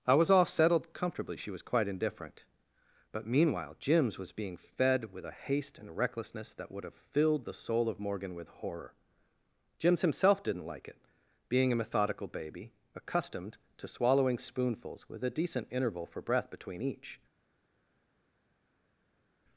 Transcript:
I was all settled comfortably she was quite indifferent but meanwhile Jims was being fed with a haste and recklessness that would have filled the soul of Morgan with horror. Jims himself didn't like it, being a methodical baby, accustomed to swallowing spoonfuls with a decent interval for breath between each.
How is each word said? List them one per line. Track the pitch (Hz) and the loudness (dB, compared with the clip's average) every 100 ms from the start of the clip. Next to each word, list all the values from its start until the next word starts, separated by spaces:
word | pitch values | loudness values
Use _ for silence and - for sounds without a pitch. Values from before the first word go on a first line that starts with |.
I | - | 6
was | 139 165 | 4 8
all | 190 | 6
settled | 175 - 165 170 - | 6 4 4 4 0
comfortably | - 180 - 87 82 | -4 -4 -2 -6 -6
she | - | -6
was | 92 | -6
quite | - 120 101 | 0 2 2
indifferent | 92 107 - 76 - _ _ _ _ _ _ _ | 0 -2 -4 -12 -12 _ _ _ _ _ _ _
but | 107 107 | -8 0
meanwhile | 131 165 92 73 - | 4 4 2 -4 -6
Jims | - 165 127 - | 2 4 4 -2
was | 92 | -8
being | - 101 107 | -6 -6 -8
fed | - - 131 131 113 | -14 0 2 2 -2
with | 95 82 | -8 -10
a | |
haste | - - 143 - - | -10 -4 -4 -4 -12
and | 104 85 | -10 -2
recklessness | 120 - 110 113 104 | -2 -2 -8 -10 -10
that | - 90 | -10 -10
would | 98 | -8
have | 90 | -10
filled | - _ 147 156 151 | -14 _ 2 2 2
the | 117 | -4
soul | 98 - 117 117 | -10 -2 0 0
of | 92 | -2
Morgan | 104 101 92 | -4 -4 -4
with | 87 82 | -8 -10
horror. | - 101 85 69 _ _ _ _ _ _ _ _ _ | -8 -6 -6 -10 _ _ _ _ _ _ _ _ _
Jims | 170 175 | 2 4
himself | 170 - 185 190 | 2 4 4 4
didn't | 110 90 80 | 0 -4 -6
like | 73 - | -8 -12
it, | - _ _ _ _ _ | -18 _ _ _ _ _
being | 127 131 | 2 2
a | 117 | 2
methodical | 113 113 104 - 95 | 0 0 0 -2 -6
baby, | 90 78 80 117 _ _ | -6 -8 -10 -14 _ _
accustomed | - - 175 - 95 95 - _ - | -16 -4 -4 -2 -8 -8 -12 _ -14
to | - | -14
swallowing | - 123 139 131 123 | 0 4 4 4 0
spoonfuls | - - 127 113 78 76 - | -4 -2 -2 -2 -8 -12 -12
with | 107 | -4
a | 123 | -4
decent | 120 170 127 - | -2 -2 -2 -4
interval | 127 127 87 85 | -2 -2 -2 -6
for | - | -8
breath | 90 123 - | 0 0 0
between | - - 90 | -12 -10 -4
each. | 131 - - - _ _ _ _ _ _ _ _ _ _ _ _ _ _ _ _ _ _ _ _ _ _ _ | -4 -6 -14 -18 _ _ _ _ _ _ _ _ _ _ _ _ _ _ _ _ _ _ _ _ _ _ _